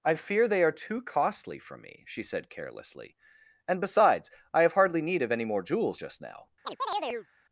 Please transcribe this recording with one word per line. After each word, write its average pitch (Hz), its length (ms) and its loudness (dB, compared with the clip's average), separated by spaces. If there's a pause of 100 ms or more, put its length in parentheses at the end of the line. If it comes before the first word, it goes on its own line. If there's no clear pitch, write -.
'I 160 120 2
fear 208 320 0
they 196 160 4
are 156 80 4
too 220 320 -8
costly 147 560 -2
for - 180 -18
me,' - 300 -20
she - 160 -10
said - 260 -6
carelessly; 60 640 -14 (520)
'and 185 120 0
besides, 180 520 4 (200)
I 165 120 4
have 170 100 4
hardly 180 300 4
need 170 180 -2
of 117 100 0
any 117 140 0
more 104 160 4
jewels 135 380 -2
just - 240 -12
now. - 300 -16 (1000)